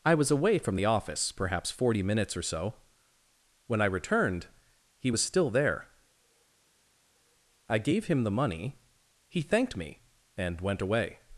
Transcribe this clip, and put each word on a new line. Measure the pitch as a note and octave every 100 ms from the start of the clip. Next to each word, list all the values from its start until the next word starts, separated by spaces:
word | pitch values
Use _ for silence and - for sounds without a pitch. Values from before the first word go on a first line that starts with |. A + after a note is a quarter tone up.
I | D#3
was | E3 C#3
away | D3 F#3+ F#3+
from | - F#2+
the | G2+
office | A2 - D2+ -
perhaps | - F#2+ F2 -
forty | - B2 G#2+
minutes | F#2+ G#2+ G2 F2+
or |
so; | - E2 F#2+ - _ _ _ _ _ _ _ _ -
when | A2
I | G#2 F#2
returned | - A3+ D3+ F2+ - - _ _ _ _
he | B2+
was | A#2
still | - - C#3+
there. | A#2 C#3+ D#2 - _ _ _ _ _ _ _ _ _ _ _ _ _ _ _ _ _ -
I | A2
gave | G#2+ G#3+
him | A3 C#3+
the | A2 G2+
money; | C3+ E2 A2 - _ _ _ _ _
he | C#3
thanked | D3 G#3+ B3+
me, | F#2+ D#2 - _ _ _ -
and | F2+ E2
went | F#2+ G2
away. | F#2+ A2+ F#2+ - _